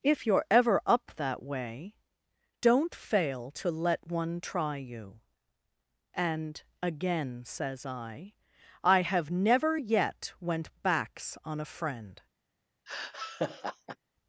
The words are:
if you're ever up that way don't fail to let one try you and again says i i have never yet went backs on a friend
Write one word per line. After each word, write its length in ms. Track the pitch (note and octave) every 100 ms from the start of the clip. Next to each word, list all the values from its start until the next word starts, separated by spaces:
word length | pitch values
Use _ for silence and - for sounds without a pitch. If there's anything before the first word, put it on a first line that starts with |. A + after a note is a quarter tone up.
if 220 | C#4 D4+
you're 200 | A3+ F#3+ -
ever 320 | A3+ A#3 F#3+
up 260 | - A#3 - -
that 260 | C#3 B2+
way 540 | C#3 C3+ A#2+ A#2 F#3 _ _ _ _ _ _ _
don't 340 | A#3 B3 E4+
fail 560 | - - G3+ D3+ C3 B2
to 200 | - F3+
let 380 | D#3+ E3+ E3 D#3+
one 320 | E3+ E3 E3+
try 380 | - F#3 D3+ C#3+
you 420 | B2+ A#2 G2+ G#2 _ _ _ _ _ _ _ _ _
and 480 | - F3 D#3+ D#3 D3+ _ _
again 640 | F3+ D3 F3+ E3+ C3+ B2
says 400 | A#2 - C#3 C3+
i 500 | C#3 B2+ A2+ A2 G3 _ _ _ - -
i 180 | F3 F#3+
have 280 | F3+ F#3 D3
never 460 | F3+ G3+ B3 D#4
yet 580 | D#4+ A3 G#3+ C#3 - - -
went 320 | E3+ E3 D#3+ _
backs 540 | F#3+ D#3+ A2 - - -
on 140 | D3 D3+
a 60 |
friend 560 | D3+ - D#3 B2 G#2 F2 _ _ _ _ _ _ - - - - - - - - - - - - _ _